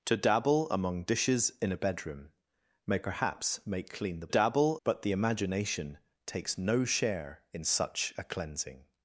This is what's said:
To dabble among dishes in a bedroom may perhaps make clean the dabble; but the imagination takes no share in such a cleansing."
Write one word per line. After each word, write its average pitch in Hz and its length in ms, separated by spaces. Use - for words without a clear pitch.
To 110 120
dabble 120 520
among 92 340
dishes 113 500
in 98 100
a 87 60
bedroom 76 540
may 98 120
perhaps - 640
make 95 240
clean 90 300
the 82 80
dabble; 123 580
but - 180
the 101 100
imagination 98 840
takes - 320
no 113 260
share 87 680
in 82 120
such - 520
a - 80
cleansing." 73 600